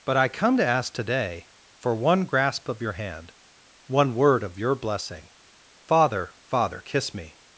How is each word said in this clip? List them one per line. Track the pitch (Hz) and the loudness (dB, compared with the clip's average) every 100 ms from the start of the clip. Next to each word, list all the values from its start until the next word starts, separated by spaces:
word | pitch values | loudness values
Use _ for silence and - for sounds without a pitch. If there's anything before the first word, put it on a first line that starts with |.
But | - 131 | 0 2
I | 131 | 2
come | - 240 254 | 2 2 2
to | |
ask | 131 123 120 | 2 0 -2
today | - 107 131 98 85 - _ - _ | -6 -2 -2 -2 -8 -16 _ -20 _
for | 127 | -4
one | 113 135 185 | 0 2 2
grasp | 185 131 135 - - | 2 2 0 -2 -8
of | 113 | -6
your | 117 | -6
hand, | 95 104 80 82 - _ _ _ _ - | -6 -8 -8 -14 -20 _ _ _ _ -2
one | 135 139 | 2 2
word | 117 143 127 | 4 4 4
of | 98 90 | 0 -4
your | 117 | -2
blessing. | 131 110 104 - 82 - _ - _ _ _ | -2 -2 -4 -6 -14 -18 _ -20 _ _ _
Father, | - 160 151 104 85 - | 2 4 4 2 -6 -12
father, | _ 127 101 92 | _ 0 0 -4
kiss | - 143 - | -4 -4 -4
me!" | 101 80 - _ | -10 -14 -20 _